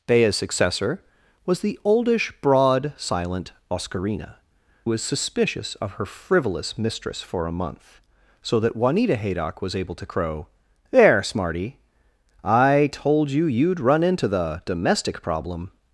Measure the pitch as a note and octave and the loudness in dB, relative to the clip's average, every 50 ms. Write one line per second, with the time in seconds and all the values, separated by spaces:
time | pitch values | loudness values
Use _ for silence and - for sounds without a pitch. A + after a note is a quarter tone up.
0 | _ - A#2+ A#2+ A#2 G#2+ G2 - A2 F#2+ - - G2 F2+ - - G2 A2 D#3+ - | _ 4 4 6 6 4 2 -2 -4 -6 0 0 0 0 0 -2 -2 -2 -4 -4
1 | _ _ _ _ _ _ _ _ _ - F#3 - - G#3 - - _ G#3 G#3+ A#3+ | _ _ _ _ _ _ _ _ _ -2 -2 0 0 -4 -4 -2 _ 2 4 4
2 | A#3+ A#3+ A#3 A3 - - - _ - C#3 C3+ C3 C3+ C3 C3 C3 C#3 D3 - - | 4 2 2 2 0 -4 -8 _ 2 4 4 6 6 4 4 2 0 -4 -10 -10
3 | - - - F2+ F2 F2 F2+ F#2 F2+ - _ _ _ _ F2+ F2+ - - - G2 | -6 -4 -2 -2 -2 -2 -4 -6 -6 -8 _ _ _ _ -6 -6 -6 -8 -6 -4
4 | F2+ G#2 G#2+ F2+ D#2 - - _ _ _ _ _ _ _ _ _ _ A#2 A2+ A2 | -4 -4 -4 -4 -8 -12 -16 _ _ _ _ _ _ _ _ _ _ -4 -4 -2
5 | - - C#3+ - - - _ A#3+ A3 - - - G#2+ - - - - G2+ - - | -4 -4 -6 -6 -6 -6 _ -2 -2 -2 -2 -8 -10 -10 -8 -8 -8 -8 -6 -8
6 | G#2 - - - - - F#3 F3+ C#3 G#2+ F2 D#2+ - - - - G#2+ A2+ - - | -10 -10 -10 -20 -2 2 2 2 2 2 -2 -4 -6 -8 -6 -4 -4 -4 -4 -4
7 | - - - - - - - F2+ E2 E2 E2+ F2 F2+ D#2 - _ _ - - _ | -8 -8 -10 -10 -10 -6 -4 -4 -2 -2 -2 -4 -4 -6 -6 _ _ -20 -20 _
8 | _ _ _ _ _ _ _ _ _ - A#2+ A2+ G#2 A#2 - A2+ A#2+ B2+ D3+ G3+ | _ _ _ _ _ _ _ _ _ -2 0 0 0 0 0 0 0 2 2 2
9 | B3+ G#3+ D3 G2+ G#2 G2+ F#2 E2+ D#2+ D#2+ - - G2 F#2 F2+ F#2+ F2+ - F2 - | 2 0 0 -2 -2 -4 -2 -2 -4 -6 -6 -8 -8 -6 -4 -4 -6 -6 -8 -12
10 | - - - G2+ F2 D#2+ D#2 D#2 - _ _ _ _ _ _ _ _ _ - B3+ | -12 -6 -4 -4 -2 -2 -4 -8 -10 _ _ _ _ _ _ _ _ _ 6 6
11 | A3+ F3 B2 G2+ F#2 - - G#2+ F#2 E2+ E2 F2 F#2+ A#2+ - _ _ _ _ _ | 8 8 6 4 0 -2 -4 -2 -2 -2 -4 -4 -6 -6 -8 _ _ _ _ _
12 | _ _ _ _ _ _ _ _ - F#2+ A2 A#2+ C3 C3+ C#3+ C#3+ D3 C#3 - - | _ _ _ _ _ _ _ _ 0 2 4 6 6 6 6 4 2 2 -2 -4
13 | - C#3+ D3+ D3+ D3+ D3 C3+ D3 E3+ D#3+ B2 A2+ D3 F3+ F#3 F3 A2+ B2 D3 D#3+ | 0 2 2 2 2 0 0 0 0 0 2 2 2 2 0 0 2 2 2 4
14 | E3+ F3+ F#3 F3 - G#2+ G2 F#2 E2+ D#2+ D2+ - _ - F#2 E2+ F#2 C#3+ G#3 - | 2 0 0 0 0 0 0 0 -2 -2 -4 -6 _ -6 -4 -2 0 0 0 0
15 | - - - - - - D#2+ D#2+ C2+ F2 F2 E2+ F2 F#2+ _ _ _ _ | -2 -6 -8 -6 -6 -4 -4 -4 -4 -8 -10 -10 -12 -14 _ _ _ _